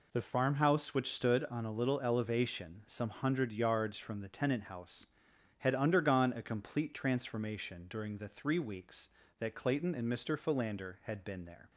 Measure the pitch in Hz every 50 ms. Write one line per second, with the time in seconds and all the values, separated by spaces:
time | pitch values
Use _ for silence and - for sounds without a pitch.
0 | _ _ - 123 113 - - 123 127 139 143 139 151 147 147 147 - - - 135
1 | 123 - - - - 123 120 131 - - 120 117 113 110 107 110 123 127 139 139
2 | 131 120 120 123 117 104 117 120 123 113 - - 90 80 85 104 104 - - -
3 | 123 110 - - - 131 135 131 131 117 107 107 117 113 113 110 110 107 104 -
4 | - - 107 101 101 98 - - 143 143 131 110 95 - 95 90 92 - - -
5 | - _ _ _ _ _ _ _ _ _ _ _ - 131 131 131 139 156 175 185
6 | 156 151 135 131 127 127 117 117 - - 117 104 95 - - 147 160 156 - -
7 | - 135 131 123 - - - 110 107 107 107 98 - - 92 87 90 92 - 110
8 | 107 107 104 98 104 98 - - - 143 156 175 151 110 101 92 95 - - -
9 | - - _ _ - _ _ _ 113 113 - - - - 131 139 156 185 170 120
10 | 117 117 120 117 - - 156 - - 165 151 131 117 110 104 95 95 92 92 -
11 | - - 107 101 90 104 98 92 85 85 85 - - - _